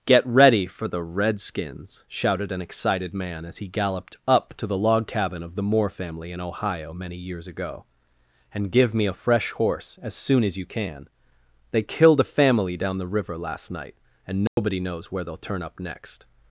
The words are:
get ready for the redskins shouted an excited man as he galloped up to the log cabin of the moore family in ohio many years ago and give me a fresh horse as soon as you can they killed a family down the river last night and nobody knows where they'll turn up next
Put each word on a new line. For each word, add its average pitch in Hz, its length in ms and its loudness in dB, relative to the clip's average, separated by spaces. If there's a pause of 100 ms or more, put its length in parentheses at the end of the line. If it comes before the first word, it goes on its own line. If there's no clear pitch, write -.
get 127 180 8
ready 123 400 6
for 104 220 -8
the 87 160 -4
redskins 95 1040 -4
shouted 101 440 -2
an 92 80 -4
excited 92 540 -2
man 87 320 -6
as 82 120 -12
he 101 100 -8
galloped 95 500 -4 (100)
up - 280 2
to - 100 -6
the 95 120 -2
log 110 280 2
cabin 90 380 -4
of 85 100 -12
the 98 80 -4
moore 104 300 2
family 85 400 -8
in 87 100 -8
ohio 87 500 -6
many 87 240 -8
years 90 320 -8
ago 85 380 -8 (680)
and 101 200 -2
give 117 240 4
me 110 100 2
a 95 80 0
fresh - 380 2
horse - 500 -2
as 104 140 -4
soon 131 280 4
as 95 140 0
you 92 80 -6
can 87 420 -6 (600)
they 113 140 2
killed 156 360 6
a - 120 2
family 110 460 4
down 95 200 -2
the 92 80 -4
river 90 320 -4
last 82 320 -8
night 76 240 -8 (320)
and 95 180 -2
nobody 101 360 0
knows 90 320 -6
where 92 120 -4
they'll 82 140 -8
turn 95 240 -6
up 82 180 -10
next - 460 -12 (240)